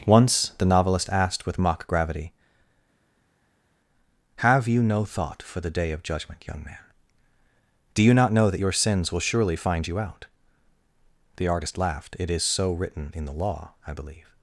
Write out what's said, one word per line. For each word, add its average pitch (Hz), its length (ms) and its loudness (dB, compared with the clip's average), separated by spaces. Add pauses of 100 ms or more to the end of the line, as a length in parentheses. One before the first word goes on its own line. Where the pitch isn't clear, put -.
Once, 113 500 6
the 98 80 0
novelist 92 440 2
asked 95 360 -2
with 87 140 -4
mock 87 260 0
gravity, 80 480 -4 (2000)
"Have 123 280 4
you 117 160 2
no 107 220 2
thought 87 400 -6
for - 160 -10
the 85 100 -6
day 82 220 -4
of 78 120 -8
judgment, - 440 -8
young 78 160 -12
man? - 140 -16 (1160)
Do 107 80 4
you 117 100 8
not 123 180 6
know 110 180 4
that 95 120 -2
your 95 140 0
sins 95 380 0
will 87 140 -4
surely 101 320 0
find 85 320 -2
you 87 100 -6
out?" 104 280 -10 (1080)
The 90 120 -2
artist 85 300 -2
laughed. 87 400 -4
"It 85 120 -4
is 85 140 -2
so 95 280 -2
written 82 420 -6
in 78 120 -8
the 69 80 -10
law, 80 400 -6 (120)
I 76 80 -10
believe." 73 360 -14 (140)